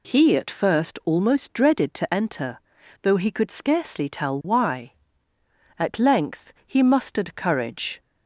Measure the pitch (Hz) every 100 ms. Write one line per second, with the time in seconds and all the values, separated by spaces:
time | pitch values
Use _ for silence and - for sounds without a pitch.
0 | - 262 311 139 - - 196 156 160 -
1 | - 165 202 277 - - 277 311 143 -
2 | - 190 220 - 131 123 _ _ - _
3 | 196 196 208 - 220 - - 330 311 -
4 | 143 - 143 139 170 233 208 127 120 _
5 | _ _ _ _ _ _ _ - 170 -
6 | 254 247 147 - - _ _ 262 254 269
7 | - - 185 - 185 139 117 - - -
8 | _ _